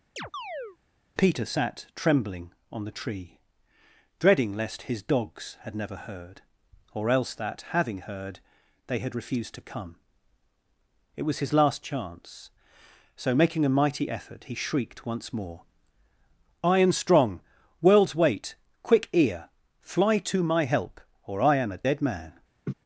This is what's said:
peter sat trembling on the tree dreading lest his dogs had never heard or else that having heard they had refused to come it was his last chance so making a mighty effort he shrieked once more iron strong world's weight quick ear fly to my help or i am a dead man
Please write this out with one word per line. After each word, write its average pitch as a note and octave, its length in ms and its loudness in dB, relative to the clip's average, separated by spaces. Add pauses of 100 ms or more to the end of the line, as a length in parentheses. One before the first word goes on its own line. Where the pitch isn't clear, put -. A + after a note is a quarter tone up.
(1160)
peter D#3 280 2
sat - 500 -6
trembling G2 560 0 (200)
on G#2+ 140 -8
the G#2 60 -8
tree G2 420 -10 (840)
dreading C3 360 4
lest A2 280 -6
his A2+ 200 -6
dogs - 580 -2
had G#2+ 140 -12
never G#2 200 -6
heard F2+ 460 -14 (500)
or A2 200 -2
else B2+ 240 0
that G#2+ 340 -8
having B2 300 -2
heard F#2+ 400 -10 (480)
they B2 100 -2
had A2+ 160 -6
refused A#2+ 400 -6
to - 80 -16
come F2+ 340 -12 (1200)
it C#3+ 60 -8
was D3 160 -2
his C3+ 160 -4
last D3+ 300 4
chance - 680 -12 (640)
so B2+ 200 0
making D#3+ 280 4
a C3+ 120 2
mighty C#3+ 340 0
effort G#2+ 360 -10
he B2 100 -8
shrieked - 500 -4
once A#2 280 -6
more F2+ 320 -8 (1000)
iron F#3 300 4
strong B2+ 480 4 (380)
world's F#3+ 360 6
weight D3 400 0 (260)
quick A3+ 320 4
ear G2+ 360 2 (320)
fly G#3 360 2 (120)
to F#3 140 2
my D#3+ 220 2
help A#2+ 340 -2 (280)
or G2 120 -4
i C#3 180 6
am A#2+ 140 -2
a F#2 120 -10
dead C#3+ 200 0
man E2+ 380 -4 (460)